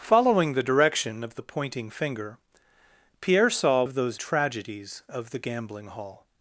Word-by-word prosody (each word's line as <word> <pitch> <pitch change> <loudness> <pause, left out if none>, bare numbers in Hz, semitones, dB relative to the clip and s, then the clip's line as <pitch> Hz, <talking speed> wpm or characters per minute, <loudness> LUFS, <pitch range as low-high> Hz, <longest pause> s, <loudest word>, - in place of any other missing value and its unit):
Following 220 - +5
the 130 0 0
direction 130 -4 +2
of 115 0 -11
the - - -11
pointing 130 -7 -7
finger, 120 -5 -6 0.8
Pierre 200 +6 +5
saw 130 -10 +3
of 130 +2 -4
those 125 -3 -3
tragedies 110 -9 -4
of 120 -3 -9
the 130 - -7
gambling 110 -4 -8
hall. 100 -2 -14
125 Hz, 150 wpm, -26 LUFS, 110-145 Hz, 0.8 s, Following